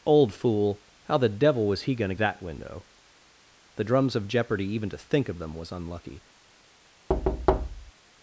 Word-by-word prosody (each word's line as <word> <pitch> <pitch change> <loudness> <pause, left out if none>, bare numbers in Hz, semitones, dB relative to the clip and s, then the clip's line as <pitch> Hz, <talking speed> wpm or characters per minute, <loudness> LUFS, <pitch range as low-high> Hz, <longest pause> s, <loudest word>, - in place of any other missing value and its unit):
Old 150 - +7
fool, 105 -2 0 0.2
how 150 - +2
the 120 -5 +4
devil 110 +1 +3
was 100 -2 0
he 135 - 0
going 110 -5 -1
to 95 - -3
that - - 0
window? - - -12 0.9
The 110 - -1
drums 130 +3 +3
of 105 -5 -2
jeopardy 110 -3 0
even 105 0 -4
to - - -10
think 140 -7 0
of 100 -4 -6
them 80 -2 -9
was 80 +1 -11
unlucky! 85 -5 -11
105 Hz, 160 wpm, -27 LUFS, 95-125 Hz, 0.9 s, Old